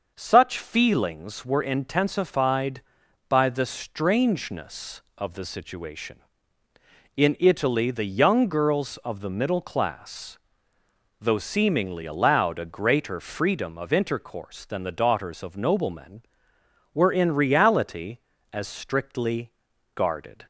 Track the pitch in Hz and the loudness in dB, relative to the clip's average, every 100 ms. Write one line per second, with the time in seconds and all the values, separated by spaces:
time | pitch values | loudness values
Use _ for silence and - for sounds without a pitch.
0 | _ - - 226 254 - - 226 240 175 | _ -18 6 8 8 -2 -2 2 4 4
1 | 92 80 92 - 123 139 - 135 131 175 | 0 -4 -12 -12 -2 -2 0 -4 -2 -2
2 | 196 - 180 - 131 131 135 131 _ _ | -2 -4 -2 0 2 0 -4 -8 _ _
3 | _ _ _ 131 131 123 127 - - - | _ _ _ 4 4 0 -4 -4 -12 -2
4 | 160 226 254 175 - 87 71 - - - | 2 4 2 0 -4 -10 -10 -14 -14 -16
5 | _ - 98 90 92 98 85 90 82 78 | _ -8 -6 -6 -8 -10 -10 -10 -10 -10
6 | - - _ _ _ _ _ _ _ _ | -14 -16 _ _ _ _ _ _ _ _
7 | _ - 143 - 180 175 139 117 120 120 | _ 2 2 6 4 4 0 0 0 -2
8 | 104 98 156 233 226 156 151 147 131 - | -4 4 4 6 2 2 0 0 -4 -10
9 | 123 101 101 95 139 180 - 135 92 67 | -8 -6 -6 -2 -2 -2 -2 -2 -2 -4
10 | - - - - _ _ _ _ _ _ | -16 -16 -16 -20 _ _ _ _ _ _
11 | _ _ 110 107 - 208 208 147 95 85 | _ _ 0 0 0 0 2 2 -2 -6
12 | 80 76 123 143 90 82 85 87 107 147 | -8 2 4 4 2 -2 -10 -2 0 0
13 | - 87 - - 175 170 90 82 87 170 | -2 -10 -10 -4 -2 -2 -6 -8 -2 0
14 | - 127 - 90 - - - 98 92 87 | 0 -6 -6 -14 -12 -18 -10 -8 -6 0
15 | 120 110 92 80 92 95 120 196 127 80 | 2 2 -4 -10 -12 -4 0 0 -2 -6
16 | 71 104 _ _ _ _ _ _ _ 147 | -14 -20 _ _ _ _ _ _ _ 2
17 | 185 185 175 143 139 143 214 190 104 87 | 4 4 2 2 2 6 6 4 -2 -6
18 | 90 117 _ _ _ 107 101 - - 135 | -10 -12 _ _ _ -8 -8 -12 -2 -2
19 | 135 - 117 117 120 _ _ _ _ - | -2 -4 -2 -2 -8 _ _ _ _ -2
20 | 92 78 58 53 | 0 0 -10 -20